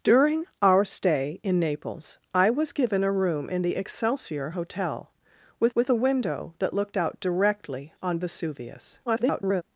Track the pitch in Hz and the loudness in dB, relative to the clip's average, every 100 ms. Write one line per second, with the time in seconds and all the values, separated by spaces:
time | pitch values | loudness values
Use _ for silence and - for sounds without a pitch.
0 | - 254 294 320 339 _ 196 185 202 - | 6 6 6 2 -4 _ 4 4 2 0
1 | 185 147 139 175 202 180 165 147 - 110 | 0 2 -2 -4 0 2 2 -2 -6 -10
2 | - - _ 185 196 254 311 - 247 196 | -12 -18 _ 2 2 2 -2 0 0 2
3 | 196 196 185 151 143 180 175 - 190 - | 0 2 0 0 -2 -2 -2 -2 -6 -4
4 | 226 269 - 147 139 175 170 190 175 123 | -2 -2 -4 -6 -4 -6 -6 -4 -4 -4
5 | - _ _ _ _ _ 240 233 247 233 | -10 _ _ _ _ _ 0 2 2 2
6 | 262 269 214 147 156 - - 196 202 196 | 2 0 -2 -4 -8 -4 -2 -2 -2 -2
7 | 170 - 185 175 202 208 - 131 147 _ | -4 -2 -2 2 2 0 -6 -8 -10 _
8 | 180 170 175 - 160 147 120 - - - | -4 -2 -4 -6 -8 -6 -12 -12 -16 -10
9 | 247 226 247 - 190 190 - | -4 0 0 0 0 -2 -2